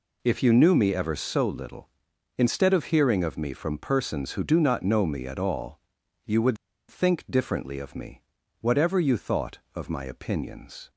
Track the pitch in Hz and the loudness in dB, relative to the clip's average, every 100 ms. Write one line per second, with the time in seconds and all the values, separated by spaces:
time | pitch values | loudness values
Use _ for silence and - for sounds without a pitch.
0 | _ _ 120 110 127 117 165 160 98 90 | _ _ -2 2 4 6 6 6 4 2
1 | 80 76 - 147 117 65 64 55 - _ | -2 -4 -4 -2 -2 -4 -10 -12 -18 _
2 | _ _ _ - 123 - 190 185 - 160 | _ _ _ 0 0 2 2 2 2 2
3 | 139 101 85 76 76 65 - 76 - 135 | 4 2 0 -2 -6 -4 -4 -6 -2 -2
4 | - 76 67 - 82 165 147 123 95 110 | -2 -6 -4 -4 0 2 2 0 0 2
5 | 90 69 64 65 98 69 60 - _ _ | 0 -2 -6 -4 -2 -2 -6 -14 _ _
6 | _ _ - 107 120 110 _ _ _ - | _ _ -2 2 2 -2 _ _ _ -2
7 | 180 180 - 127 - 85 - 69 69 64 | 0 0 0 -2 0 -6 -4 -8 -8 -10
8 | 55 - _ _ _ _ 113 127 165 185 | -10 -14 _ _ _ _ 0 2 2 2
9 | 151 117 - 95 58 - _ 87 82 76 | 2 0 0 -2 -2 -10 _ -10 -6 -6
10 | 65 - - 90 62 55 64 - - | -6 -10 -4 -4 -4 -12 -16 -18 -18